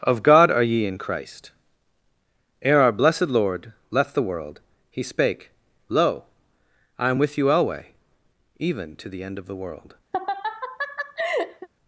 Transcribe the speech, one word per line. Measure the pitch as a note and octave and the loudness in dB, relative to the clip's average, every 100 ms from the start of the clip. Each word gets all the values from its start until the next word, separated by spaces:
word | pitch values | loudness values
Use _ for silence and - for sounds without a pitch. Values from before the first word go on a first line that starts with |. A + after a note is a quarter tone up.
Of | - A#2+ | 0 2
God | D3+ D#3 E3+ | 8 8 8
are | A#2+ | 4
ye | A#2 A#2 G#2 | 2 0 -2
in | F#2+ | -4
Christ.' | - E2+ C2+ - - _ _ _ _ _ _ _ _ _ _ _ | -6 -6 -8 -18 -20 _ _ _ _ _ _ _ _ _ _ _
Ere | C3+ D3 | 2 6
our | B2+ | 4
Blessed | G2+ D3 D#3+ E3+ | 4 2 2 0
Lord | B2 G2 F2+ A#2 _ _ | 2 2 -2 -10 _ _
left | A#2+ C#3 | -2 0
the | - | -2
world, | G#2 F2 D2 - _ _ _ | -2 -4 -8 -14 _ _ _
He | - | -10
spake: | - - C3 - - _ _ _ _ | -6 -2 -2 -2 -14 _ _ _ _
Lo! | B2+ E3 D2 - _ _ _ _ _ _ - | 0 0 -2 -14 _ _ _ _ _ _ -4
I | B2 | 0
am | B2+ | 2
with | C#3+ - | 0 2
you | C#3 | 2
alway, | D#3+ B2+ D2 - _ _ _ _ _ _ _ | 2 0 -4 -12 _ _ _ _ _ _ _
even | E3+ C3 D#2+ D2+ | -4 -4 -8 -12
to | G2+ | -12
the | F#2 | -10
end | F#2+ G2 | -10 -10
of | F#2 | -10
the | F#2+ | -10
world. | F#2 D2+ - - _ F#4 F#4+ G4 A4 G#4+ B4+ B4+ C#5+ D5 C#5+ - E5 D5+ E4 - F#4 _ | -10 -12 -18 -20 _ -8 -6 -8 -8 -10 -14 -10 -10 -10 -12 -8 -4 -4 -6 -10 -20 _